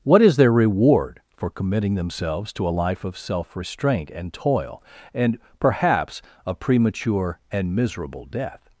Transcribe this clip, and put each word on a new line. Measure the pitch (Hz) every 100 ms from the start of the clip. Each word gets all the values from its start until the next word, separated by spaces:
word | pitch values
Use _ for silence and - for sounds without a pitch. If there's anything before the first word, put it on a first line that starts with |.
What | 135 190
is | 220
their | 135 127
reward | 117 110 95 127 117 65 - _
for | _ 87
committing | - 95 104 101
themselves | 98 87 - 82 78 110
to | - 90
a |
life | 85 87 92
of | 92 -
self | - 92 85
restraint | 92 90 - 139 131 151
and | - 87
toil, | - 143 127 64 - _ - -
and | - 120 113 _ _
perhaps | 135 110 180 101 73 - _ _
a | -
premature | 90 - 127 113 - 117 98 90 87 _
and | 101 90
miserable | 98 120 - 78 67
death? | 64 - 131 - _ _